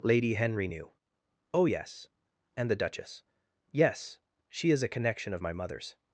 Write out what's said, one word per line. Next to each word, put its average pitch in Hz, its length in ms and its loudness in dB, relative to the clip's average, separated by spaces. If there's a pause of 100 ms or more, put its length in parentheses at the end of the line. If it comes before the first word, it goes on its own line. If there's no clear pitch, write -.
"Lady 117 300 4
Henry 107 340 0
knew?" 82 280 -8 (580)
"Oh 175 140 4
yes!" 95 440 -2 (480)
"And 123 140 0
the 107 60 4
Duchess?" - 480 -6 (480)
"Yes. - 480 0 (280)
She - 220 0
is 143 140 4
a 117 100 -2
connection 117 400 -2
of 87 80 -4
my 85 140 -4
mother's." 87 420 -8 (180)